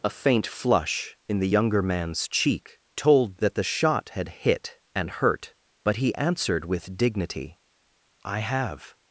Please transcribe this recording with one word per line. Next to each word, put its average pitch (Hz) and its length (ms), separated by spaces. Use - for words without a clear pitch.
A 104 60
faint 117 380
flush - 720
in 104 120
the 95 100
younger 104 340
man's 87 480
cheek - 520
told 127 420
that 104 160
the 101 80
shot - 480
had - 340
hit - 320
and 90 140
hurt; - 460
but 107 120
he 123 200
answered 98 500
with 92 320
dignity: 92 640
"I 101 180
have. 107 560